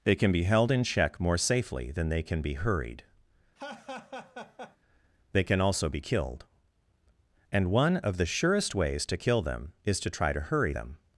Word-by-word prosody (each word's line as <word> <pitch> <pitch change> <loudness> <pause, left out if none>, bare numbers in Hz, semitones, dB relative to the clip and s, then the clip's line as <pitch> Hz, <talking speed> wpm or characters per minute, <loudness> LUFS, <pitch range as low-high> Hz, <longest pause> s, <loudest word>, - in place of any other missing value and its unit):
They 100 - +5
can 100 0 +3
be 85 -1 +1
held 110 +6 +4
in 125 -2 +3
check - - +1
more 85 0 +1
safely 85 - 0
than 80 +1 -3
they 80 0 -1
can 80 -2 -4
be 75 -1 -4
hurried. - - -3 2.3
They 95 - +3
can 95 +1 +2
also 95 0 +2
be - - -6
killed; - - -4 1.1
and 95 -3 +2
one 145 - +4
of 105 - -3
the 90 - +1
surest 180 - +1
ways 75 -7 0
to - - -2
kill 120 -3 +1
them 65 +6 -7
is 100 -4 0
to - - -3
try 70 - 0
to 75 - -4
hurry 75 -1 0
them. 65 +1 -8
90 Hz, 175 wpm, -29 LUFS, 75-110 Hz, 2.3 s, They